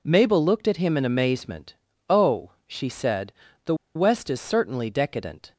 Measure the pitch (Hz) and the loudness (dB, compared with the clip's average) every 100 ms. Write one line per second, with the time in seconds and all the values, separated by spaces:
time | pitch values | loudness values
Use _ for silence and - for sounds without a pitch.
0 | 156 175 233 190 156 220 220 175 175 151 | 4 4 6 4 2 0 0 0 0 0
1 | 127 123 127 127 - 80 - _ _ _ | 0 0 0 -2 -6 -14 -16 _ _ _
2 | - 202 180 107 - _ _ - 131 - | 0 4 4 2 -6 _ _ -8 -8 -4
3 | 123 101 101 _ - _ - 160 _ 160 | -2 -2 -6 _ -20 _ -6 -6 _ 0
4 | 196 233 - 127 - 226 202 123 113 120 | 0 0 -4 -8 -2 -2 -2 -4 -4 -2
5 | 139 117 90 76 - | -2 -4 -10 -16 -20